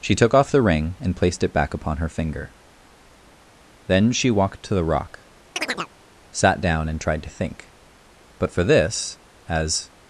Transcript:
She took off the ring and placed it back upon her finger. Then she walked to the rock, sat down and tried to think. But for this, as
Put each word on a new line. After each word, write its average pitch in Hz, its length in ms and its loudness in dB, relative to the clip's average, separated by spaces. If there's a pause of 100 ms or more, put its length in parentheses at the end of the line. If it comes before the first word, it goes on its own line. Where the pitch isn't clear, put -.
She - 140 2
took 113 180 4
off 135 180 4
the 139 120 4
ring 85 360 2
and 90 160 -2
placed - 280 0
it 92 100 -2
back 73 220 -2
upon 78 220 -6
her 80 120 -4
finger. 78 460 -8 (1300)
Then 101 260 4
she 123 200 0
walked 98 320 0
to - 120 -4
the 90 80 2
rock, 78 360 -2 (1120)
sat - 280 2
down 80 280 0
and 80 120 -6
tried 78 220 -2
to - 60 -16
think. - 420 -10 (680)
But 90 140 -2
for 90 140 0
this, 107 520 0 (320)
as 80 420 -2 (180)